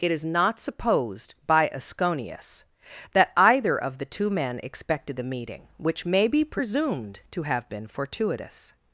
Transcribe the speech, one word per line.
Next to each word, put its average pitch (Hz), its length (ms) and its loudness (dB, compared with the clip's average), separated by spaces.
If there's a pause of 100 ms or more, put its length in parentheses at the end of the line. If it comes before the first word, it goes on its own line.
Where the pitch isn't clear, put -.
It 175 100 0
is 151 140 -2
not 175 340 2
supposed 139 760 -2 (100)
by 156 240 4
Asconius 131 960 -4 (480)
that 190 240 6
either 208 400 6
of 131 220 -4
the 139 60 -4
two 208 240 -2
men 135 340 -2
expected - 540 -4
the 123 60 -4
meeting, 120 440 -8 (100)
which - 280 -2
may 190 200 4
be 294 180 2
presumed 240 760 -2 (120)
to 165 120 -4
have 131 240 -2
been 110 180 -8
fortuitous. - 880 -6 (200)